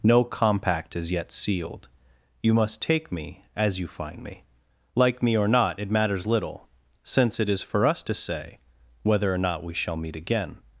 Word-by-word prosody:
No 120 Hz, +3 st, +7 dB
compact 100 Hz, -9 st, 0 dB
is 85 Hz, 0 st, -4 dB
yet 85 Hz, -1 st, -3 dB
sealed; 85 Hz, -10 st, -1 dB, 0.5 s
you 115 Hz, 0 st, +4 dB
must 110 Hz, -1 st, +1 dB
take 160 Hz, 0 st, +1 dB
me 75 Hz, -4 st, -8 dB
as 105 Hz, -3 st, +1 dB
you 90 Hz, -, -4 dB
find -, -, -10 dB
me, -, -, -13 dB, 0.5 s
like 125 Hz, 0 st, +4 dB
me 115 Hz, -2 st, +3 dB
or 105 Hz, -1 st, +2 dB
not, 115 Hz, -3 st, +3 dB
it 105 Hz, 0 st, -5 dB
matters 105 Hz, -4 st, +1 dB
little, 110 Hz, -2 st, -2 dB, 0.4 s
since 120 Hz, -4 st, +2 dB
it 110 Hz, -2 st, +1 dB
is 100 Hz, -2 st, +1 dB
for -, -, +1 dB
us -, -, +2 dB
to -, -, -3 dB
say -, -, -2 dB, 0.5 s
whether 105 Hz, -2 st, +3 dB
or 95 Hz, -, -1 dB
not 90 Hz, -3 st, -1 dB
we 85 Hz, -1 st, -8 dB
shall 85 Hz, -1 st, -2 dB
meet 80 Hz, -1 st, -7 dB
again. 95 Hz, +5 st, -3 dB
105 Hz, 190 wpm, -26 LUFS, 90-115 Hz, 0.5 s, No